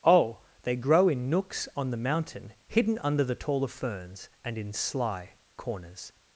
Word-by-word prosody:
"Oh, 165 -10 +7 0.2
they 125 - +1
grow 155 +10 +6
in 130 -5 -1
nooks 185 +5 0
on 135 -2 -1
the 120 - -2
mountain 130 -4 -2
hidden 225 0 +3
under 145 0 +3
the 125 -2 -1
taller 135 -1 -1
ferns, 100 -6 -7
and 120 -3 -5
in 105 -1 -6
sly 105 -5 -2 0.2
corners. 90 -6 -8
125 Hz, 160 wpm, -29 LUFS, 105-150 Hz, 0.2 s, Oh